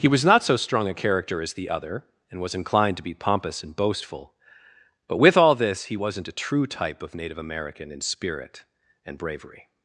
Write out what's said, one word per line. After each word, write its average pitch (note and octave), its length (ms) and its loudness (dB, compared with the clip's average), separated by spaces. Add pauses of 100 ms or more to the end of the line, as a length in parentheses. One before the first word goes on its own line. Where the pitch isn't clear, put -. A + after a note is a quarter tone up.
He D3 60 4
was C3+ 180 4
not G#3+ 160 8
so C3 160 2
strong G#2+ 320 0
a F#2 60 -4
character F#2 480 0
as E2 100 -6
the F#2 160 -8
other, E2 380 -6 (260)
and F#2 80 -10
was F2+ 140 -4
inclined G2+ 420 2
to E2+ 60 -10
be E2+ 100 -8
pompous F#2+ 500 -2
and D#2 140 -14
boastful; G2 560 -4 (760)
but - 100 -4
with D#3+ 200 8
all D#3+ 200 8
this G#2+ 300 0
he A2 100 -6
wasn't G2 340 -6
a E2 60 -14
true C#3+ 320 -2
type D#2+ 360 -6
of D#2 120 -12
native E2 240 -8
American D#2+ 520 -10
in C#2+ 120 -12
spirit - 640 -8 (400)
and C#2+ 120 -12
bravery. - 520 -12 (140)